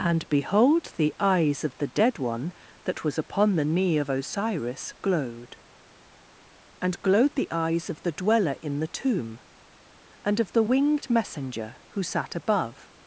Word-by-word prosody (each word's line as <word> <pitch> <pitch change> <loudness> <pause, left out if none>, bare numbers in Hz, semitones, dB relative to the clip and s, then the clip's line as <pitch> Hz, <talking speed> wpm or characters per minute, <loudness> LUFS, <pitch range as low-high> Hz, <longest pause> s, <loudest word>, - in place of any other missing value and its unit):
"And 170 -2 +1
behold 220 - +4
the 155 -2 +2
eyes 175 -8 +3
of 150 -4 -3
the 145 - -1
Dead 220 - +2
One 125 +6 -3 0.3
that - - -3
was 150 0 -1
upon 200 +5 +2
the 150 -2 +1
knee 170 0 +2
of 145 -2 -1
Osiris 140 - -3
glowed, 125 -11 -2 1.2
and 180 -1 -2
glowed 220 +10 +4
the 270 - -1
eyes 165 0 -1
of 150 - -7
the 175 - -1
Dweller 190 -5 +2
in 145 -2 -3
the 160 - -2
Tomb, 125 - -3 0.8
and 205 +2 +1
of 225 - -1
the 230 -1 +5
winged 275 +4 +2
Messenger 130 - -2
who 195 - -3
sat 175 - -3
above. 185 - -2
170 Hz, 155 wpm, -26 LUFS, 145-210 Hz, 1.2 s, the